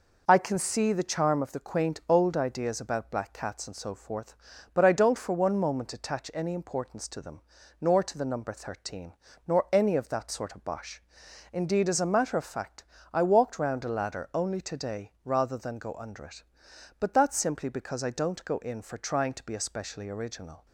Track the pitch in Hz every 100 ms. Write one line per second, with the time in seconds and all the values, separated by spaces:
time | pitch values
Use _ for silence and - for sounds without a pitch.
0 | _ _ - 185 - 196 - 226 220 180
1 | 175 - 151 147 135 143 - 170 160 151
2 | - 170 180 165 131 127 120 113 113 117
3 | - 107 98 - 107 - - 98 110 98
4 | - 110 113 - - - - - 185 180
5 | 220 247 - 175 190 202 165 135 117 -
6 | - 139 - 156 165 175 160 131 123 110
7 | - - 87 78 _ - - _ 160 185
8 | 190 147 135 123 113 104 - 92 - 95
9 | 85 - - - - 175 - 196 214 160
10 | - 117 - - 104 - - 82 - -
11 | _ - - - - 180 175 202 190 170
12 | 180 214 254 175 - 120 98 - _ -
13 | - 160 180 208 247 - 147 131 123 113
14 | 104 98 - 160 185 190 - 143 127 104
15 | 101 _ 127 131 127 127 127 117 113 -
16 | 113 98 - - _ _ - - - _
17 | 208 262 277 - 170 147 135 123 - 131
18 | 127 123 160 180 - 147 123 113 - 117
19 | - 143 135 131 - 107 - 110 98 -
20 | 101 101 117 - 87 78 _